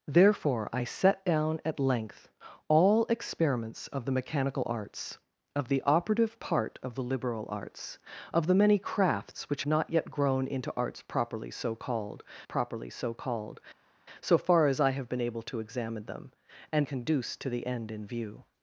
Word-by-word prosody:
Therefore 150 - +5
I 125 0 0
set 190 +9 +3
down 155 -2 +1
at 160 -1 -3
length 125 -5 -1 0.4
all 195 +9 +6
experiments 145 - -1
of 135 -4 -6
the 135 - -1
mechanical 135 +1 0
arts, 115 -3 -6 0.4
of 145 -3 -1
the 135 -1 +2
operative 215 +9 +3
part 110 - -1
of 125 -2 -7
the 130 - -3
liberal 125 -3 -3
arts, - - -8 0.3
of 165 -1 +2
the 185 - +6
many 205 +1 +7
crafts 185 - -1
which 145 - -2
not 155 +1 +2
yet 165 -1 0
grown 135 -2 +1
into 130 -2 -4
arts 125 - -2
properly 115 -2 -3
so 115 -2 -3
called 115 -3 -5 0.2
properly - - -4
so 115 - -4
called, 115 -3 -6 0.6
so - - +5
far 170 -4 +5
as 135 -2 +2
I 135 - +6
have 135 -2 -4
been 125 0 -3
able 120 -1 -3
to 115 0 -5
examine 115 -1 -5
them - - -10 0.4
and 150 -2 +2
conduce 135 -1 -2
to 135 - -5
the 120 -1 -3
end 115 -3 -4
in 105 -1 -8
view. 110 -1 -7
130 Hz, 170 wpm, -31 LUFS, 115-155 Hz, 0.6 s, many